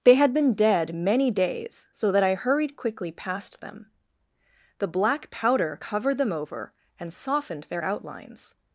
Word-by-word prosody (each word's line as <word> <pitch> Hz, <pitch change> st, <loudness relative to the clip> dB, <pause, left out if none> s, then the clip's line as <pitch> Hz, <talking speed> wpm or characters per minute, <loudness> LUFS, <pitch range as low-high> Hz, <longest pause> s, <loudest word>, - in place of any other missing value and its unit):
They 250 Hz, 0 st, +11 dB
had 280 Hz, -1 st, +5 dB
been 285 Hz, -6 st, +3 dB
dead 200 Hz, -6 st, +3 dB
many 210 Hz, +10 st, +2 dB
days, 235 Hz, -, 0 dB
so 210 Hz, -, 0 dB
that 200 Hz, 0 st, +4 dB
I 190 Hz, 0 st, +3 dB
hurried 285 Hz, +6 st, 0 dB
quickly 215 Hz, -7 st, -5 dB
past 185 Hz, +3 st, -6 dB
them. 215 Hz, +2 st, -15 dB, 0.9 s
The 200 Hz, -, -1 dB
black 210 Hz, -, 0 dB
powder 225 Hz, -, +1 dB
covered 265 Hz, +7 st, -1 dB
them 260 Hz, -10 st, +1 dB
over, 150 Hz, -1 st, -7 dB, 0.3 s
and 170 Hz, -1 st, -4 dB
softened 265 Hz, -, 0 dB
their 170 Hz, 0 st, -6 dB
outlines. 195 Hz, +4 st, -5 dB
210 Hz, 160 wpm, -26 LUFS, 180-265 Hz, 0.9 s, They